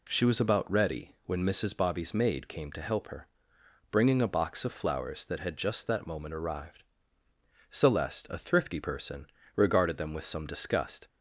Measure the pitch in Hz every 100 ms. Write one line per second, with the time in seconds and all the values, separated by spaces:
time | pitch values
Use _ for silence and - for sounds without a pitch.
0 | - - 123 117 110 104 - 101 101 65
1 | - _ - 90 92 95 104 - 92 85
2 | 82 104 120 71 - - 76 80 78 110
3 | - 76 - _ _ _ _ _ _ 104
4 | 123 131 110 80 80 - 127 - 82 67
5 | 65 76 - 85 90 78 98 - - 113
6 | - 80 76 80 82 73 73 - _ _
7 | _ _ _ _ _ _ _ - 143 98
8 | 67 - - 82 - 175 - 78 - 69
9 | - 69 73 _ - - 101 92 87 76
10 | 78 78 - 80 76 - - 85 - -
11 | - _